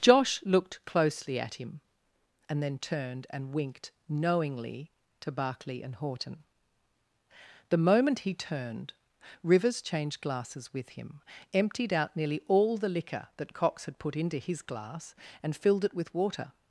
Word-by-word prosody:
Josh. 255 +2 +9
looked 185 -2 +2
closely 150 -6 +2
at 115 - -5
him, 130 +5 -11 0.7
and 145 -1 -1
then 140 -1 -3
turned 130 -5 -5
and 135 -1 -7
winked 145 -4 -4 0.2
knowingly 150 -4 -1 0.3
to 155 - -6
Barclay 130 -2 -5
and 130 -2 -9
Horton. 145 +4 -6 1.3
The 175 - +5
moment 220 - +6
he 195 - -2
turned, 130 -9 -6 0.5
Rivers 235 +8 +5
changed 150 -4 -3
glasses 125 -2 -6
with 130 -2 -7
him, 150 -1 -14 0.3
emptied 210 +2 +2
out 155 -3 +1
nearly 155 -2 -1
all 210 +4 +6
the 210 -1 0
liquor 170 -3 -4
that - - -8
Cox - - 0
had - - -11
put 150 -1 -4
into 155 -1 -1
his 170 +4 -5
glass, 125 +7 -9 0.3
and 155 0 -2
filled 200 +4 +4
it 205 - 0
with 170 -1 -5
water. 180 -5 -1
155 Hz, 150 wpm, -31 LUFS, 135-185 Hz, 1.3 s, Josh